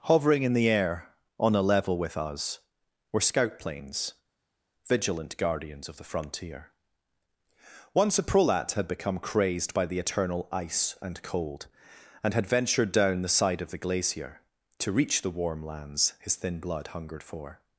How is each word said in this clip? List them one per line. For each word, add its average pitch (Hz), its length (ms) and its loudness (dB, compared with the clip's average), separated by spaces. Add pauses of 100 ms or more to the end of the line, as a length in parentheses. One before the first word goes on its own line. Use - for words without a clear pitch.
Hovering 147 360 6
in 127 120 2
the 117 140 4
air, 92 460 2 (260)
on 110 140 4
a 101 80 4
level 98 340 4
with 85 220 -2
us, 76 440 -6 (500)
were 107 100 2
scout - 380 2
planes, 71 560 -8 (720)
vigilant 92 520 -2
guardians 76 500 -2
of 78 80 -14
the 78 80 -16
frontier. 76 680 -8 (1200)
Once 202 240 4
a 180 40 0
prolat 135 500 4
had 98 140 0
become 92 320 -4
crazed 92 540 0
by 92 140 2
the 90 120 -2
eternal 90 540 -2
ice 87 480 -4
and 87 220 -10
cold, 78 440 -4 (560)
and 107 120 0
had 113 100 2
ventured 120 480 2
down 95 300 4
the 90 120 0
side 90 280 2
of 85 80 -8
the 85 80 -10
Glacier, 90 640 -4 (340)
to - 160 -2
reach - 300 0
the 92 100 -2
warm 82 300 -4
lands 76 580 -4
his - 140 -4
thin 87 240 -4
blood 82 300 -4
hungered 80 340 -10
for. 78 400 -14 (160)